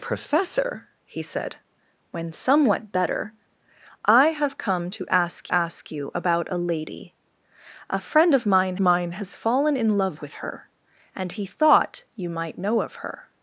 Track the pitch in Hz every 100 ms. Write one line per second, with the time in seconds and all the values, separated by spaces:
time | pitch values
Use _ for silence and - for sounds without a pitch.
0 | - 208 - 311 370 - - 220 - _
1 | _ - 156 - - - _ _ _ _
2 | _ 170 165 - - 302 269 180 214 185
3 | 180 - 214 _ _ _ _ _ - -
4 | - 240 302 302 285 - - 180 175 -
5 | - 180 175 - - 180 170 - - 151
6 | 139 170 175 170 - 180 175 165 156 85
7 | 175 _ _ _ _ _ - - - 196
8 | - 302 349 277 208 190 190 180 185 175
9 | 175 175 202 - 226 254 302 285 226 202
10 | 190 147 139 - - - - _ _ _
11 | _ - 185 - 196 - 311 202 - -
12 | _ - 175 165 165 - 196 226 156 -
13 | - - - _